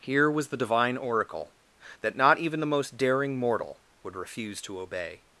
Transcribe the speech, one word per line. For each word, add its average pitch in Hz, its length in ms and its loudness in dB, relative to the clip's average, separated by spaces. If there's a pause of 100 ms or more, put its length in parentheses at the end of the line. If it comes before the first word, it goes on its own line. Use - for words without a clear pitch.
Here 143 300 4
was 151 160 -2
the 143 100 -6
divine 120 400 2
oracle 110 540 -2 (500)
that 110 140 -2
not 139 240 6
even 160 200 -4
the 156 60 -2
most 143 320 -2
daring 135 400 0
mortal 113 440 -2 (200)
would 95 140 -12
refuse 101 480 -8
to 95 160 -10
obey. 90 420 -8 (200)